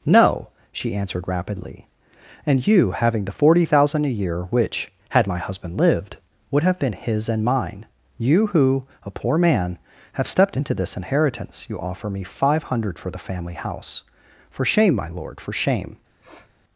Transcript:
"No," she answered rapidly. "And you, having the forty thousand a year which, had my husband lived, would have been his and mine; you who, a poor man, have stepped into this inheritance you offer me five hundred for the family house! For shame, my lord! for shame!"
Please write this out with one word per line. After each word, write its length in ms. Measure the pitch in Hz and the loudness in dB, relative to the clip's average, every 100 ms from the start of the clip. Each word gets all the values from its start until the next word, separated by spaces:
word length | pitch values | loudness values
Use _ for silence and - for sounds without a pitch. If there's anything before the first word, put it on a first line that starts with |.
"No," 440 | 139 214 143 76 - _ _ | 6 6 6 2 -8 _ _
she 240 | - 117 | -8 -4
answered 320 | 101 98 95 90 | -2 -2 -4 -2
rapidly. 600 | 90 - 95 - - - _ _ _ - - | -4 -4 -8 -8 -14 -20 _ _ _ -20 -6
"And 220 | - 135 | 0 2
you, 240 | 131 214 104 | 4 4 4
having 360 | 87 117 110 | 2 0 0
the 60 | 98 | -6
forty 340 | - 147 170 | 2 6 6
thousand 380 | 165 147 143 151 | 4 4 4 2
a 60 | 147 | -2
year 340 | 110 92 85 | 0 -2 -2
which, 460 | 90 120 107 - - _ _ | 0 0 0 -2 -10 _ _
had 180 | 127 104 | 2 2
my 100 | 87 | -2
husband 400 | - 98 120 92 | -4 -8 -6 0
lived, 400 | 175 101 104 - _ _ _ | 2 2 -4 -18 _ _ _
would 140 | 143 | 0
have 160 | 170 180 | 0 0
been 140 | 135 | -4
his 360 | 104 - 107 107 | -2 -2 -2 0
and 160 | 110 | 0
mine; 400 | 110 131 87 92 - _ _ - | 0 0 -2 -10 -18 _ _ -4
you 300 | 117 175 214 | 2 2 4
who, 400 | 165 131 135 131 _ | 4 4 2 -4 _
a 80 | - | -14
poor 260 | - 117 156 | -6 -2 2
man, 400 | 175 120 90 85 _ - - | 2 2 0 -6 _ -20 -10
have 140 | - 131 | -4 -2
stepped 300 | - 190 131 | 2 2 0
into 160 | 127 | -2
this 240 | 104 87 - | -2 -2 -4
inheritance 720 | 90 139 151 - - - - | -2 0 0 -2 -10 -10 -8
you 100 | 107 | -6
offer 300 | 92 90 107 | -6 -6 -6
me 140 | 98 | -6
five 400 | 95 - 139 156 | -8 -2 0 0
hundred 340 | - 120 107 87 | -2 -4 -2 -6
for 140 | 90 | -8
the 80 | 87 | -8
family 340 | - 92 85 | -8 -8 -6
house! 480 | 87 107 - - - _ _ _ _ _ | -8 -8 -8 -10 -12 _ _ _ _ _
For 160 | - | -4
shame, 300 | 131 - 214 | 0 4 4
my 140 | 113 82 | 2 -4
lord! 300 | 85 71 - | -8 -10 -10
for 140 | - | -10
shame!" 440 | - - 117 - - _ _ - - _ _ _ | -4 -2 -2 -4 -14 _ _ -20 -20 _ _ _